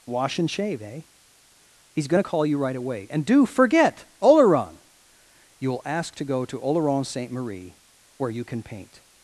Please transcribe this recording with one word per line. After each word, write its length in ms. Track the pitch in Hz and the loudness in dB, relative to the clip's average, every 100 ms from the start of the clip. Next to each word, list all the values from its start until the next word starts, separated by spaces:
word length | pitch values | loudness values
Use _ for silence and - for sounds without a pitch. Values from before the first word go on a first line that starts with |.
Wash 340 | - 120 135 - | -6 -4 -2 -2
and 100 | 165 | -4
shave, 320 | - 208 135 | -4 -6 -8
eh? 200 | 104 139 - _ _ _ _ _ _ _ _ | -10 -16 -18 _ _ _ _ _ _ _ _
He's 140 | - 139 | -6 0
going 120 | 175 | 0
to 60 | |
call 240 | 190 165 | 0 0
you 140 | 151 143 | 0 0
right 180 | 135 131 | -2 -4
away. 300 | 123 113 98 | -6 -8 -4
And 140 | 151 | -4
do 220 | 151 269 247 | 4 4 4
forget! 580 | - 254 330 262 - - _ | 4 4 4 2 0 -20 _
Oloron! 560 | 214 311 233 147 92 78 _ _ _ _ _ _ _ _ | 6 8 8 4 0 -12 _ _ _ _ _ _ _ _
You 120 | 131 | -6
will 120 | 123 | -4
ask 300 | 135 160 160 - | -4 -6 -6 -10
to 80 | |
go 200 | 139 131 | -4 -4
to 160 | 127 127 | -4 -6
Oloron 460 | 127 165 151 139 131 | -2 0 0 0 -4
Sainte 260 | 131 123 | -8 -8
Marie, 440 | 127 120 95 92 - _ _ _ _ | -8 -8 -10 -14 -20 _ _ _ _
where 120 | 131 | -6
you 160 | 113 | -4
can 180 | 117 117 | -8 -10
paint! 400 | - 107 - - _ _ | -10 -16 -18 -20 _ _